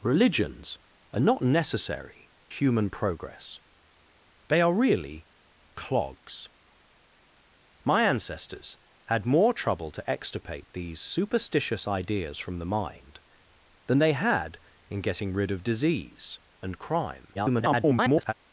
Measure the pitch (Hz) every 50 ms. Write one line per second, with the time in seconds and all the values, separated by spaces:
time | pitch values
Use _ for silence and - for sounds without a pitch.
0 | - 113 131 175 247 240 160 - 98 71 - - - - - - _ _ _ _
1 | _ _ - 101 131 196 262 - 131 123 139 165 156 - - 107 - - 76 67
2 | 67 65 - - - _ _ _ _ _ - - 139 135 120 110 104 95 - -
3 | 113 98 85 76 - - - - - - - - _ _ _ _ _ _ _ _
4 | _ _ _ _ _ _ _ _ _ _ 151 170 170 170 175 208 254 262 151 95
5 | 76 69 76 78 - _ _ _ _ _ _ _ _ _ _ - - - 135 120
6 | 76 67 65 _ _ - - - - - _ _ _ _ _ _ _ _ _ _
7 | _ _ _ _ _ _ _ _ _ _ _ _ _ _ _ _ - 131 156 214
8 | 233 202 143 110 - - 80 78 - - - - - - - _ _ _ _ _
9 | _ - 117 113 95 120 135 160 202 240 240 - - 123 95 80 85 78 - -
10 | - - 135 - - - - 107 _ - 80 73 - _ - 90 87 85 82 -
11 | - - - 165 202 202 - 226 - - - 151 - - 113 - - 107 98 95
12 | 90 - 107 101 85 73 73 - - - 90 85 82 90 101 107 98 73 - -
13 | - - - - _ _ _ _ _ _ _ _ _ _ _ _ _ - 127 139
14 | 156 160 147 127 196 240 123 90 80 82 82 - - - _ _ _ _ 98 101
15 | 90 104 92 - 104 98 92 98 101 95 101 90 90 120 113 110 143 165 170 104
16 | 71 60 - - - - - - _ _ _ _ - 95 90 - - - 156 170
17 | 139 85 67 65 64 - - 101 104 135 123 113 107 156 131 120 - 151 127 117
18 | - 135 139 165 - - 113 _ _ _